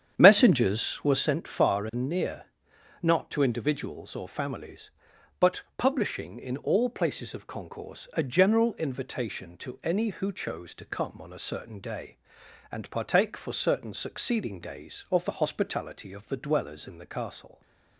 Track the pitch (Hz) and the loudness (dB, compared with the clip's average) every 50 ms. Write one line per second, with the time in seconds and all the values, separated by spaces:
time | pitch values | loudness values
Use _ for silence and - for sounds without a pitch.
0 | _ _ _ - 147 196 208 - 262 220 151 117 117 95 101 113 - - - - | _ _ _ 10 10 10 12 12 8 8 8 6 4 2 2 0 -4 -6 -6 -2
1 | - 143 135 - - - 139 170 - - - - 156 110 98 101 101 110 - 120 | 2 2 2 4 2 0 0 0 -4 -10 2 4 4 4 4 2 0 -2 -2 -2
2 | 127 139 165 185 160 98 76 - - _ _ _ _ _ _ _ _ - - - | -2 -2 0 -2 -2 -2 -4 -8 -14 _ _ _ _ _ _ _ _ -20 -14 -2
3 | - 165 170 - - _ - 151 139 127 113 120 107 147 151 147 - 92 76 82 | 2 2 2 2 0 _ 2 2 4 4 2 0 0 0 -2 -2 -4 -8 -8 -10
4 | 92 - - - 92 90 - - 139 143 123 82 78 78 76 - - - _ _ | -12 -10 -8 -8 -8 -6 -4 -4 -4 -4 -4 -6 -8 -14 -14 -16 -20 -20 _ _
5 | _ _ _ _ - _ _ _ 180 180 - - - _ _ - - 269 254 285 | _ _ _ _ -20 _ _ _ 4 4 4 0 -16 _ _ 0 0 2 2 2
6 | 208 - - - 80 85 95 123 139 127 127 143 - 143 165 214 247 247 247 - | -2 -2 -4 -6 -8 -10 -10 -10 -6 -6 -6 -4 0 2 2 2 2 0 0 0
7 | 180 147 - - 127 - - 104 - - - 107 92 85 - - 82 85 87 - | -2 -2 -2 -4 -10 -10 -10 -12 -12 -10 -10 -10 -10 -8 -10 -12 -12 -12 -12 -16
8 | - - - - 151 131 127 165 185 202 220 226 226 233 - - 165 143 127 131 | -16 -4 -2 -2 -2 0 4 4 6 6 6 4 4 2 0 -2 -4 -4 -4 -6
9 | 127 - - 143 123 101 - - 92 85 87 - - 127 123 - - 160 180 202 | -8 -6 -4 -4 -4 -4 -6 -10 -12 -14 -14 -10 -10 -10 -10 -6 -4 -2 0 0
10 | 226 220 170 - 190 202 190 - - - 82 82 87 87 - - 104 _ - - | 0 -2 -2 -2 -4 -4 -4 -4 -6 -6 -6 -6 -10 -14 -14 -16 -12 _ -4 -4
11 | 156 87 - 92 92 87 90 87 - - 120 95 - - 110 98 - 117 110 92 | -4 -4 -6 -14 -14 -12 -12 -10 -8 -6 -6 -6 -6 -10 -12 -10 -8 -8 -8 -8
12 | 73 - - _ _ _ - - - - - - - - - 113 107 - - 117 | -8 -12 -16 _ _ _ -20 -20 -20 -20 -20 -20 -14 -10 -8 -8 -8 -4 -4 -4
13 | 110 - - 180 220 220 - - - 135 - - - 175 147 - - 113 98 - | -2 4 4 4 4 4 -4 -10 -8 -6 -6 0 2 0 0 0 -2 -10 -10 -8
14 | - 123 - - - - 240 220 147 110 98 87 - 82 71 73 76 - - - | -8 -8 -8 -8 -4 -2 -2 0 -2 -4 -8 -8 -10 -10 -12 -12 -12 -14 -14 -16
15 | - _ 185 175 - - - - 156 143 - - 196 - - 117 80 80 - - | -4 _ 0 0 0 0 -2 -2 -2 -2 0 -4 -4 -2 -2 -4 -4 -6 -10 -12
16 | - 95 95 101 - - 135 123 - 143 151 135 82 73 76 78 - 98 87 82 | -12 -12 -12 -12 -6 -6 -8 -6 0 0 0 0 0 -2 -10 -12 -12 -14 -14 -14
17 | 87 - - 127 117 101 - - - - - _ _ _ _ _ _ _ _ | -14 -8 -6 -6 -6 -6 -8 -14 -18 -20 -20 _ _ _ _ _ _ _ _